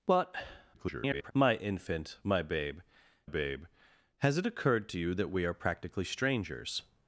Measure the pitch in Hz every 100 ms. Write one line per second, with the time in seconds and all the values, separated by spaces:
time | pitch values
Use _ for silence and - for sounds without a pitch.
0 | - 180 - - - - - - - -
1 | 135 139 - 135 135 113 101 92 - 82
2 | 78 - 98 95 78 80 73 73 - -
3 | _ _ - 80 69 69 82 _ - _
4 | _ _ 139 147 185 - 143 113 101 90
5 | 85 92 85 92 87 85 90 85 87 -
6 | 90 - 131 127 90 64 - - - _